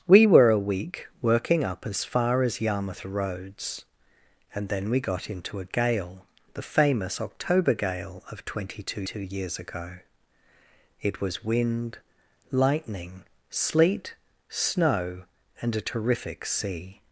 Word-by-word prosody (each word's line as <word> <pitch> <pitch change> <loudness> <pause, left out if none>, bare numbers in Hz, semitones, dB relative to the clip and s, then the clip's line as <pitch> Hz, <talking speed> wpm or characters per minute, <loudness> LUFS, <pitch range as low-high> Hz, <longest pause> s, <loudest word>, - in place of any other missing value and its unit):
"We 200 +5 +12
were 130 - +10
a 110 -1 +5
week 100 - -4
working 120 +7 +3
up 90 -6 -5
as 100 - -1
far 125 +1 +2
as 125 -3 -1
Yarmouth 100 -4 -3
Roads, 95 0 -5 0.7
and 100 0 -4
then 100 +1 -3
we 125 +3 +3
got 95 -7 -4
into 100 0 -7
a 95 - -7
gale 95 -4 -1 0.3
the - - -7
famous 120 -12 +2
October 180 -4 +2
gale 95 -5 -5
of - - -11
twenty 105 0 -7
two 100 - -5
two 100 +2 -6
years 95 -2 -5
ago. 90 0 -9 1.0
It 100 - -3
was 95 -3 -3
wind, 115 +1 -1 0.5
lightning, 110 - -1 0.3
sleet, 190 - +2 0.3
snow, 90 - +1 0.4
and 120 -1 -1
a 110 - 0
terrific 115 +3 -2
sea. 95 0 -4
105 Hz, 135 wpm, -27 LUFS, 95-120 Hz, 1.0 s, We